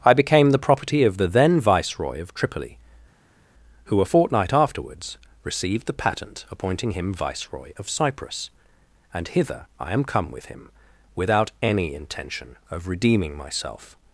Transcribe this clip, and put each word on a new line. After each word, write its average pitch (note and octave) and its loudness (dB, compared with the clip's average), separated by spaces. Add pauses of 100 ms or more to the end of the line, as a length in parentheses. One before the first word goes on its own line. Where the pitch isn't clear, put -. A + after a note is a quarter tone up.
I B2+ 8
became C#3+ 6
the C3+ 2
property C#3+ 2
of G2 2
the F#2+ 2
then C#3+ 4
viceroy E2+ 0
of E2+ -14
Tripoli, - -6 (1080)
who G2+ 2
a F#2+ 4
fortnight B2+ 2
afterwards E2+ -2 (240)
received - -4
the - -6
patent - -6
appointing G2 -4
him F#2 -4
viceroy C#2 -10
of G#2 -12
Cyprus, - -6 (600)
and E2+ -6
hither - -4 (140)
I D#2+ -6
am C3+ 0
come E2+ -2
with B1+ -14
him - -18 (460)
without G#2 2 (120)
any F#2+ 0
intention C2+ -14 (120)
of E2+ -8
redeeming F#2 0
myself. C#2+ -12 (160)